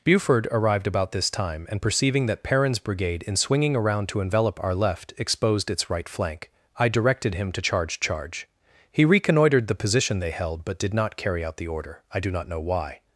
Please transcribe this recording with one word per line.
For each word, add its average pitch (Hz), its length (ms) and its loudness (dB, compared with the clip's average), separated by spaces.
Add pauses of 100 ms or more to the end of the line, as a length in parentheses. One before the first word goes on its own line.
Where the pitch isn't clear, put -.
Buford 151 460 4
arrived 107 380 2
about 95 240 0
this 95 180 -2
time, 82 400 -4
and 104 120 -4
perceiving 135 440 0
that 107 160 -2
Perrin's 135 380 0
brigade 90 440 -4
in 101 120 -4
swinging 143 400 2
around 107 340 0
to 107 100 -2
envelop 104 440 0
our 92 100 0
left 92 440 -2
exposed - 520 0
its - 220 -4
right 87 180 -6
flank, 82 400 -6 (280)
I 120 100 2
directed 117 480 2
him 95 180 -2
to - 80 -6
charge 90 400 -2
charge. 78 480 -6 (460)
He 151 140 6
reconnoitered 151 640 4
the 110 60 0
position 107 440 0
they 85 140 -2
held, 80 340 -6
but 98 120 -6
did 101 140 -2
not 110 240 -2
carry 87 260 -2
out 80 140 -6
the 85 120 -8
order; 78 440 -8
I 98 80 -2
do 95 100 -2
not 87 160 -4
know 82 140 -6
why. 85 400 -4 (140)